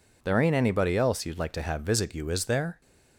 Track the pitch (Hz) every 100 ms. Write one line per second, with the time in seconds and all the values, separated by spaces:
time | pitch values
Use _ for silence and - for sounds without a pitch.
0 | _ _ - 101 165 143 120 98 92 95
1 | 127 - 85 80 80 - 80 78 78 113
2 | 87 80 76 92 - 123 160 - _ _
3 | _